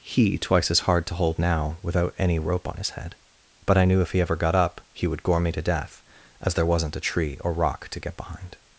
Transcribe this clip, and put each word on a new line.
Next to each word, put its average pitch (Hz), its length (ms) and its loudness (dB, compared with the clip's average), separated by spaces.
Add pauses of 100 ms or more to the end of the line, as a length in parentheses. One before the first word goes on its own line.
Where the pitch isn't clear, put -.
He 95 360 2
twice - 320 2
as - 100 2
hard 87 240 2
to - 80 -8
hold 82 240 0
now 80 460 0
without 87 340 0
any 85 220 2
rope 85 280 -2
on - 100 -8
his - 140 -6
head, - 240 -10 (520)
but 98 100 6
I 92 80 6
knew 92 160 4
if 87 100 0
he 92 80 2
ever 85 160 2
got 82 200 0
up, 90 260 0 (100)
he - 160 -4
would 78 160 -4
gore 87 160 2
me 85 120 2
to 85 100 -4
death, 80 400 -4 (400)
as 90 120 0
there 82 120 2
wasn't 82 300 0
a 78 60 -6
tree 76 400 -2
or 85 100 -2
rock 80 380 -2
to - 100 -10
get 82 160 -8
behind. - 400 -12 (220)